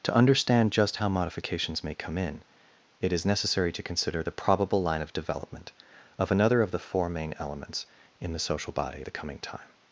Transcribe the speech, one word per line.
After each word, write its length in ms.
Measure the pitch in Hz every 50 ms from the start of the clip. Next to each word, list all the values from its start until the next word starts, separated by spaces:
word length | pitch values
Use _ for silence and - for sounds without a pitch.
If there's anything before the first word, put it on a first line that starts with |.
| -
To 120 | - -
understand 560 | 120 123 131 135 - - - 123 117 113 107
just 260 | - 110 104 98 -
how 120 | - 107 101
modifications 720 | 95 92 90 82 - - - - - 85 - - 80 - -
may 100 | 78 73
come 240 | - - - 80
in, 240 | 90 92 78 71 - - _ _ _ _ _ _ _ _ _ _ _
it 120 | - 90 90
is 120 | 82 -
necessary 460 | 98 101 - - - - 98 90 87
to 120 | 82 - -
consider 400 | - 87 - - - - 82
the 100 | 80 -
probable 500 | - - - - 98 92 98 95 104 98
line 200 | 90 82 80 78
of 120 | 78 - _
development 580 | - 78 - 73 71 - _ - - - - _ _ - - - - - - _
of 140 | - 98 -
another 300 | 98 98 104 113 123 120
of 100 | 110 90
the 80 | - 85
four 300 | - - - 92 87 87
main 240 | 85 80 80 76 - -
elements 460 | 76 71 71 71 71 - - - - _ _ - - _ _ _
in 120 | - 85 82
the 60 | 78
social 340 | - - 78 73 - - -
body 280 | - 71 67 69 73 -
the 60 | -
coming 280 | - - - 73 69 -
time. 340 | - - - - - - _ _ _ _